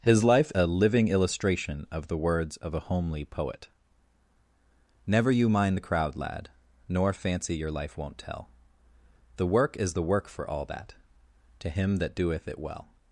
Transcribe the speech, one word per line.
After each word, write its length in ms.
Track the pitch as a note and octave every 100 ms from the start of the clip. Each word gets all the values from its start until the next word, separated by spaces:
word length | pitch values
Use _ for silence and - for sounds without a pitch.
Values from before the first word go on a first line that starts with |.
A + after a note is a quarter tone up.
His 200 | A#2 A2+
life 280 | A#2 B2+ D#3
a 120 | F#2 E2+
living 420 | F2 G#2+ A#2 A2
illustration 760 | F#2+ F#2 - G2+ F2+ - D2 C#2+
of 160 | E2 D#2
the 100 | E2
words 380 | E2 E2 D#2+ -
of 160 | E2+
a 60 | D#2
homely 460 | - F#2 E2+ D#2
poet: 420 | D2 - C#2+ - - _ _ _ _ _ _ _ _ _ _ _ _ _
"Never 280 | - G#2+ A#2+
you 160 | B2 A#2
mind 280 | G#2 G2
the 60 | F#2+
crowd, 340 | - E2+ D#2+
lad, 360 | - D2 D2 - _ _ _ -
Nor 260 | F2+ G2
fancy 420 | F#2+ G2 F2+ - D#2+
your 140 | D#2
life 260 | D2+ D2 -
won't 220 | D2 -
tell; 320 | - - - _ _ _ _ _ _ _ _ -
The 100 | F#2
work 280 | G#2+ C#3 -
is 180 | F#2+
the 80 | E2+
work 260 | E2 G2+ -
for 180 | - -
all 200 | D2 C#2+
that, 280 | - - - _ _ _ _ _ _
To 100 | E2+
him 260 | E2 F#2+ G2
that 180 | D#2+
doeth 320 | - F2 D#2+ -
it 120 | -
well. 340 | D2+ - - _ _